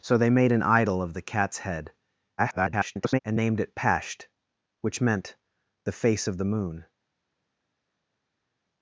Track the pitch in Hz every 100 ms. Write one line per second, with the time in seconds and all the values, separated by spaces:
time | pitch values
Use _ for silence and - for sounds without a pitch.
0 | - 120 117 127 127 117 101 113 107 92
1 | 90 87 - 110 98 - 95 82 78 _
2 | _ _ _ - 113 - 95 104 - 98
3 | - 131 110 113 113 110 - - 123 82
4 | - - - _ _ _ _ _ 110 -
5 | 123 104 - - _ _ _ _ - -
6 | 120 107 - 92 98 107 92 80 82 _
7 | _ _ _ _ _ _ _ _ _ _
8 | _ _ _ _ _ _ _ _